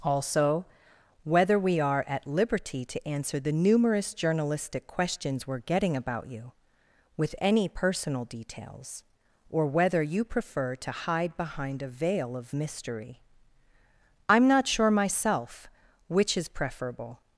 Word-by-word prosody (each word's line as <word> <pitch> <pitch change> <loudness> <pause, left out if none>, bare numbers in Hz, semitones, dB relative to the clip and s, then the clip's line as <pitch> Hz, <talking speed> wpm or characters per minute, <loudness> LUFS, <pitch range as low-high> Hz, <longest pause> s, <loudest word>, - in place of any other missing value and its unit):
Also 145 +4 +2 0.6
whether 180 +6 +5
we 185 -4 +2
are 140 -2 +2
at 140 -1 -5
liberty 180 - -1
to 125 - -9
answer 145 0 -3
the 150 +2 -2
numerous 210 +5 +4
journalistic 155 -7 -2
questions 170 -7 -3
we're 135 -1 -5
getting 175 - 0
about 120 -3 -5
you, 120 -1 -13 0.6
with 155 -1 -2
any 200 -1 +3
personal 170 -10 -2
details, 115 -1 -13 0.5
or 160 -1 +1
whether 170 +3 +3
you 170 +9 -1
prefer 145 - -4
to - - -8
hide 165 0 -3
behind 140 -6 -6
a - - -6
veil 130 0 -2
of 125 +2 -9
mystery. 125 -5 -7 1.1
I'm 230 +5 +9
not 270 -1 +6
sure 220 -4 +4
myself 200 - +1 0.4
which 200 +3 +2
is 170 -4 -2
preferable." 125 -3 -7
155 Hz, 130 wpm, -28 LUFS, 135-190 Hz, 1.1 s, I'm